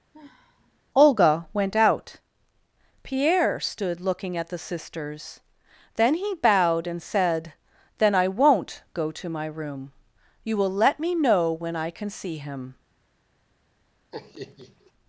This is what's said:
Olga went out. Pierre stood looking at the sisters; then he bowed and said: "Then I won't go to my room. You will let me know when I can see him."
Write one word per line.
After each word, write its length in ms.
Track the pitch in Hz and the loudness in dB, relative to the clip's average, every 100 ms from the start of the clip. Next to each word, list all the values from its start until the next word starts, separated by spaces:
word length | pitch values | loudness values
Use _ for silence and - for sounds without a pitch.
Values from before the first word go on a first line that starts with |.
| _ 311 285 _ _ _ _ _ _ | _ -20 -20 _ _ _ _ _ _
Olga 520 | 262 302 214 170 160 175 | 6 6 8 4 4 -4
went 200 | 208 196 | -4 -2
out. 420 | 214 220 156 - - _ _ _ _ _ _ _ _ | 4 4 2 -4 -20 _ _ _ _ _ _ _ _
Pierre 560 | - 262 285 370 247 143 | -6 0 2 2 0 -2
stood 400 | - - 190 175 | -6 -4 -4 -2
looking 380 | 185 180 185 175 | -4 -4 -4 -6
at 120 | - | -6
the 100 | 175 | -8
sisters; 800 | - 170 - 165 147 151 - - _ _ _ _ _ | -8 -10 -8 -10 -8 -10 -14 -20 _ _ _ _ _
then 180 | - 233 | 0 0
he 200 | 330 415 359 | 2 -4 0
bowed 440 | 233 196 170 165 175 | 2 4 2 0 -4
and 140 | 170 | -8
said: 540 | - 208 180 165 165 - _ _ _ _ | -4 -2 0 -2 -6 -20 _ _ _ _
"Then 160 | 208 | 2
I 140 | 196 185 | 4 0
won't 540 | 190 294 214 - - _ | 4 4 4 0 -14 _
go 180 | - 156 | -6 -6
to 180 | 160 175 | -6 -8
my 180 | 160 156 | -6 -6
room. 440 | 156 151 139 135 _ _ _ _ _ | -6 -8 -8 -12 _ _ _ _ _
You 120 | 220 214 | -4 0
will 120 | 196 | 0
let 280 | 196 233 277 | 2 2 2
me 160 | 330 | -4
know 360 | 349 285 190 165 | 0 2 4 2
when 240 | 165 170 | -2 -4
I 140 | 165 160 | -4 -6
can 220 | - 208 | -6 -10
see 260 | - 190 156 | -8 -10 -8
him." 380 | 143 139 127 - _ _ _ _ _ _ _ _ _ _ _ _ _ - - - 135 - - _ _ _ | -10 -10 -12 -16 _ _ _ _ _ _ _ _ _ _ _ _ _ -14 -14 -16 -16 -16 -20 _ _ _